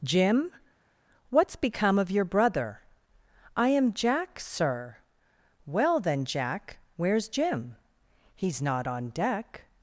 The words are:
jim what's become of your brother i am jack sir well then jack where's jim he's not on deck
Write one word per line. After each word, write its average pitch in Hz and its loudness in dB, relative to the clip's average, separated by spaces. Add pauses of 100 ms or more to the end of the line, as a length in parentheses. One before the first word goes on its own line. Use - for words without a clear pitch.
jim 196 2 (800)
what's 311 2
become 208 2
of 190 0
your 196 0
brother 175 0 (720)
i 247 2
am 262 2
jack 285 -2
sir 123 -4 (680)
well 269 2
then 147 0
jack 135 -6 (220)
where's 208 0
jim 123 -2 (580)
he's 175 -4
not 135 -2
on 123 -6
deck 208 -4 (160)